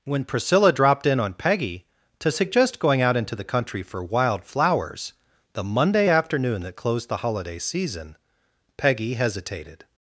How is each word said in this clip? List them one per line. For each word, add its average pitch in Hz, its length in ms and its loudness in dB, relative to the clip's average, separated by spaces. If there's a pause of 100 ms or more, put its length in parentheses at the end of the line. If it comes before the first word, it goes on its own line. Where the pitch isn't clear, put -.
When 139 220 -2
Priscilla 180 460 4
dropped 139 340 4
in 139 140 4
on 101 160 -2
Peggy 135 500 -2 (320)
to 160 140 0
suggest 240 480 0
going 139 220 2
out 123 140 4
into 120 200 -2
the 104 80 -10
country 117 400 -4
for 92 200 -8
wild 107 400 0
flowers, 147 720 -2 (400)
the 104 100 -4
Monday 175 460 2
afternoon 131 560 0
that 90 140 -10
closed 117 320 -2
the 107 80 -4
holiday 92 420 -6
season, 92 580 -8 (600)
Peggy 120 380 -2
hesitated. 95 680 -6 (180)